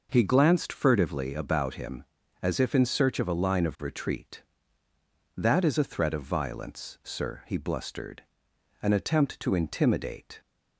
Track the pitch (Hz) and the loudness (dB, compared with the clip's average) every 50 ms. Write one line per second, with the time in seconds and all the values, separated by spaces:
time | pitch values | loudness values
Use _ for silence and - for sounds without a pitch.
0 | _ _ - 123 107 90 127 131 143 160 180 160 - - - - - 135 123 101 | _ _ 2 2 4 6 4 4 6 6 4 2 0 -8 -10 2 4 4 4 4
1 | 90 78 80 69 67 67 69 76 73 67 80 76 69 67 - - 62 57 67 64 | 2 0 0 -4 -4 -4 -4 -6 -2 0 0 0 0 -2 -4 -6 -8 -8 -8 -10
2 | - _ _ _ _ _ _ _ - 92 90 - 131 120 - 131 127 120 - - | -12 _ _ _ _ _ _ _ -4 -2 0 0 0 2 4 2 2 2 2 0
3 | 135 131 - - 120 87 85 85 92 95 95 92 87 82 73 _ 73 71 - - | 0 0 2 -2 -2 -2 0 0 0 0 2 2 2 0 -2 _ -10 -8 -8 -6
4 | - - 78 55 - _ - - _ _ _ _ _ _ _ _ _ _ _ _ | -4 -4 -4 -4 -6 _ -20 -20 _ _ _ _ _ _ _ _ _ _ _ _
5 | _ _ _ _ _ _ _ - 87 113 127 180 180 156 120 151 139 - - - | _ _ _ _ _ _ _ -2 0 2 2 4 2 2 0 0 -2 -2 -2 -2
6 | 82 76 78 76 69 73 90 78 71 62 57 57 53 - - - - - - _ | -2 0 0 -4 -4 -2 -2 -2 -2 -4 -6 -8 -10 -12 -12 -14 -16 -16 -18 _
7 | _ - - - 71 58 - - - - 95 82 76 90 80 65 - - - 58 | _ -14 -6 -6 -6 -6 -6 -10 -8 -6 -6 -4 -4 -4 -4 -4 -6 -10 -10 -10
8 | 55 50 55 - _ _ _ _ _ _ _ _ _ _ _ _ - 104 104 98 | -10 -10 -12 -16 _ _ _ _ _ _ _ _ _ _ _ _ 0 2 2 2
9 | - - 160 156 143 135 - _ - 127 98 87 82 78 - - 156 127 98 69 | 0 0 2 2 2 2 -2 _ -2 0 2 2 0 -2 0 2 2 2 2 2
10 | - 62 55 - _ _ - - _ _ _ _ _ _ _ | -2 -8 -10 -12 _ _ -20 -20 _ _ _ _ _ _ _